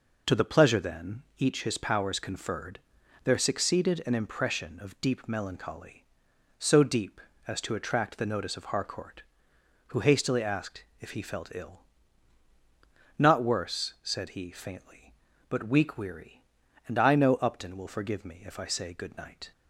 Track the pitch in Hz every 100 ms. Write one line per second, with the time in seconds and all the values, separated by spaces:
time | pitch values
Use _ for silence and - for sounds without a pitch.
0 | _ _ - 113 107 - 143 110 87 80
1 | 87 113 - _ 131 - 113 - - 107
2 | 98 92 - 92 - 85 92 95 _ _
3 | _ - - 123 - - - 175 180 165
4 | - 117 107 - 127 - 82 82 98 -
5 | 135 123 - 110 98 90 - 78 73 -
6 | _ _ _ _ _ _ - 151 135 120
7 | 95 - - _ - 110 - 107 - 123
8 | 104 - 107 104 98 - - 104 - -
9 | - - - _ _ _ _ _ _ 120
10 | 131 139 - 123 107 98 - - - _
11 | - 113 - 90 85 92 80 - _ _
12 | _ _ _ _ _ _ _ _ _ _
13 | - - 147 143 120 110 85 - - -
14 | - - 92 98 87 - - 92 - -
15 | - _ _ _ _ 123 107 139 156 -
16 | 98 82 90 - _ _ _ _ - 117
17 | 127 143 135 131 120 - 90 95 92 -
18 | 101 87 87 85 90 - 92 - 87 90
19 | 92 - 80 - - _